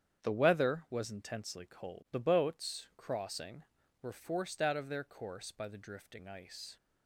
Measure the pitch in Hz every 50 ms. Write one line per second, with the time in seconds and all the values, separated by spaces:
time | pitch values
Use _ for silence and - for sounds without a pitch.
0 | _ _ _ _ - 113 107 110 139 165 180 151 139 127 147 165 160 _ 123 120
1 | 113 113 110 104 - - 117 110 107 - - 90 90 _ - - - 90 87 -
2 | - _ - 127 117 165 175 175 143 151 - _ - - - - - - _ -
3 | - - 131 107 98 95 - - 80 92 117 143 - _ _ _ _ _ _ _
4 | - 123 110 - - - 165 180 185 - - - 156 151 151 147 139 139 143 143
5 | 143 _ - - 117 101 90 - - - - - 107 104 104 104 101 - 101 98
6 | - _ - 90 90 95 98 92 92 90 - - - - - _ _ _ _ _
7 | _